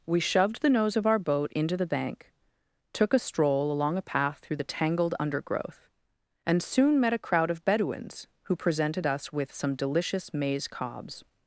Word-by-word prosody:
We 170 +1 +2
shoved 190 +6 +2
the 300 - +4
nose 220 -4 +3
of 220 - 0
our 220 0 +5
boat 145 -5 -1
into 160 +3 -1
the 185 -1 -1
bank, - - -4 0.6
took 215 +2 +2
a 265 - +7
stroll 145 - +1
along 145 +4 0
a - - -1
path 140 -4 -1
through 155 - -6
the 145 - -4
tangled 170 +4 0
undergrowth, 145 -1 -4 0.6
and 170 +1 +3
soon 275 +6 +4
met 235 -2 +3
a - - +1
crowd 170 -5 +1
of 165 -1 -4
Bedouins 210 +2 -1 0.2
who 185 - -1
presented 160 0 -1
us 140 +1 -2
with 140 -2 -4
some 140 -1 -2
delicious 165 +7 -2
maize 140 -1 -2
cobs. - - -9
165 Hz, 185 wpm, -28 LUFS, 145-195 Hz, 0.6 s, a